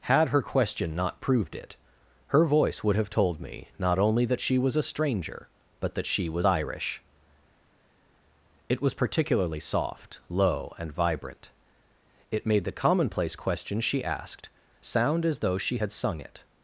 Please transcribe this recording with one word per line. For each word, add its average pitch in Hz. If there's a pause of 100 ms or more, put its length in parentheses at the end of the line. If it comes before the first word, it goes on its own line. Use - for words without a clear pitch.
Had 143
her 135
question 101
not 90
proved 120
it, - (500)
her 160
voice 143
would 104
have 104
told 90
me 57
not 90
only 110
that 120
she -
was 127
a 151
stranger, 120 (300)
but -
that 92
she 87
was 87
Irish. 80 (1700)
It 127
was 139
particularly 101
soft, - (100)
low, 85
and 82
vibrant. 78 (800)
It 110
made 107
the 95
commonplace 135
question 98
she 135
asked - (300)
sound 151
as 156
though 95
she 120
had 107
sung 92
it. - (180)